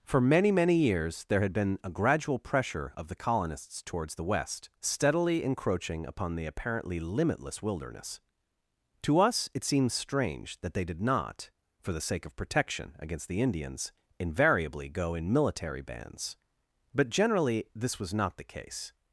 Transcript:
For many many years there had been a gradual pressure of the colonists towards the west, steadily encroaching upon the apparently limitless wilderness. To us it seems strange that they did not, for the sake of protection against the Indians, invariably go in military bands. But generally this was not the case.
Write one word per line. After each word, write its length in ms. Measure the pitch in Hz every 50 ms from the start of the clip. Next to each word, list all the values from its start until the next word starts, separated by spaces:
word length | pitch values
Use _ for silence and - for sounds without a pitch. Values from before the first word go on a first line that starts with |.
| _
For 160 | - - 135
many 320 | 123 131 151 175 196 208
many 240 | 196 180 170 175 175
years 500 | 165 156 117 95 85 80 82 82 - -
there 160 | _ 107 95
had 120 | 104 98 82
been 260 | 107 101 98 98 - -
a 60 | 98
gradual 500 | 82 92 98 123 147 160 - - 135 117
pressure 540 | - - - 135 120 - - 82 69 67 -
of 120 | - 82 80
the 60 | 87
colonists 680 | _ - 120 117 110 87 82 76 - - - - - -
towards 320 | - - 85 80 78 -
the 80 | - 82
west, 460 | 87 104 82 65 - - - - - _ _
steadily 640 | - - - - 147 143 151 170 175 175 170 165 -
encroaching 640 | 131 131 - - 120 92 87 - - 85 80 80
upon 280 | 64 - - 98 85 85
the 120 | 82 80
apparently 520 | 78 - - - 120 117 113 - 90 90 85
limitless 640 | 82 82 98 131 170 156 101 - 67 - - -
wilderness. 600 | - 107 101 80 65 60 55 - - - - - _ _ _ _ _ _ _ _ _ _ _ _ _ _ _ _ -
To 160 | - 147 170
us 300 | 196 240 233 - - - _
it 120 | 135 -
seems 280 | - 147 139 131 117 -
strange 680 | - - - 135 139 127 90 71 60 53 - - _
that 120 | - 87 -
they 120 | 101 92
did 160 | 85 85 80
not, 500 | 104 123 135 113 69 52 - - - - _ _ _ _ _ _ _
for 100 | - 87
the 80 | 78
sake 240 | - - 98 82 -
of 120 | 80 _
protection 580 | - 95 - - 156 139 - - - - - - -
against 300 | 76 78 85 78 - -
the 120 | 90 98
Indians, 520 | 127 131 92 80 71 67 67 - - - _ _ _ _ _ _
invariably 680 | 90 85 78 98 143 165 139 92 80 73 - 71 69 69
go 260 | 76 92 87 82 85
in 180 | 82 82 90 117
military 480 | 147 147 110 - - - 78 69 69
bands. 560 | 69 - 62 58 - - - - - - - _ _ _ _ _ _ _ _ _ _ _ -
But 140 | 131 143 120
generally 560 | - 185 202 233 220 185 151 123 113 110 - _ _
this 240 | 110 113 123 - -
was 140 | 107 85 98
not 240 | 107 101 87 -
the 120 | - - -
case. 440 | - - - - - - - - _ _ _ _